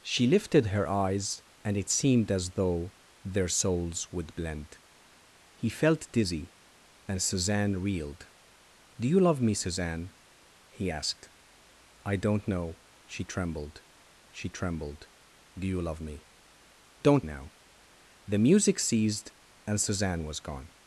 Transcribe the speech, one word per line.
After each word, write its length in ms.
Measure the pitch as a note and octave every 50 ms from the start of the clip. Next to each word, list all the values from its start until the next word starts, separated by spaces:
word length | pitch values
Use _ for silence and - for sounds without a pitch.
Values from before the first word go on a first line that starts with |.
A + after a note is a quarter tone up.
| -
She 220 | - - - B2
lifted 420 | B2 D#3+ G#3 - - - D#3 A#2+
her 220 | G2+ F#2+ G#2 F#2+ D2
eyes 520 | G2 G2+ G2 F#2+ G2 G2+ G2+ - - - - - - - -
and 140 | G#2 G2+
it 120 | G2+ F#2+ -
seemed 420 | - - - C#3 B2+ A#2+ G#2+ -
as 200 | G2 F#2 F2+ F2+
though 400 | - - F#2+ F2+ F2 E2+ E2+ F#2+ - - - - - - -
their 240 | G2+ F#2+ G2+ F#2
souls 600 | F2+ - - - G2 F2+ F2 E2+ E2+ E2+ - - -
would 240 | - F2 E2 D2+ -
blend. 440 | - E2 D#2+ D#2 D2+ D2 - - - - - - - - - - - - - - - - - -
He 140 | - - A2+
felt 380 | - - D3+ D#3 D#3+ D#3 - -
dizzy, 440 | - A#2+ G#2+ F2 F2 D2+ - - - - - - - - - - - - -
and 140 | - G2 F#2
Suzanne 560 | - - - F#2 F2+ G2+ G#2 G#2 G#2 G2+ G2
reeled. 520 | F#2 F#2 G2+ G2 E2+ D2+ C#2+ C#2+ - - - - - - - - - - - - - - - - -
"Do 80 | A2
you 120 | C3+ E3+ G3
love 220 | F#3 F3 D#3 C3+
me, 120 | B2 A2 G2+
Suzanne?" 600 | - - F#2+ F2 F#2+ F2+ E2+ E2 E2 E2+ F#2 - - - - - - - - - - - -
he 180 | - - G2
asked. 440 | F2+ D#2 D2 D2 - - - - - - - - - - - - - - - - - - - -
"I 100 | G2+ G2+
don't 320 | F#2+ G2 G#2+ G#2+ G#2 -
know," 320 | - G2 F2+ E2+ E2 E2 - - - - - -
she 200 | - - - F#2
trembled 580 | - - G2 F#2 E2+ D#2+ D#2+ D2 D2+ - - - - - - - - - - - -
she 200 | - - - F2+
trembled. 580 | - - F#2+ F2+ E2+ D#2 D#2 D2 D2 - - - - - - - - - - - - F#2+
"Do 80 | F2+
you 140 | F#2+ F#2 F2+
love 200 | E2+ E2 D#2+ D#2+
me?" 260 | D#2+ D2+ D2 D2 - - - - - - - - - - - - - - - -
"Don't 240 | - D3 C#3+ C#3
now." 300 | - D#2 D2 C#2 C#2 D#2 - - - - - - - - - - - - - - -
The 120 | G2 G2+ G2+
music 420 | A2 C3 F#3 G#3+ G3+ G#3 F#3 -
ceased 500 | - - A#2+ A2 A2 G#2+ G#2+ G#2+ - - - - - - - - - -
and 120 | G#2 G2+
Suzanne 440 | - - G#2 F#2+ G#2 F#2+ F2 E2+ D#2+
was 160 | D2+ D2+ -
gone. 320 | - - D2 C#2 C2 - - - -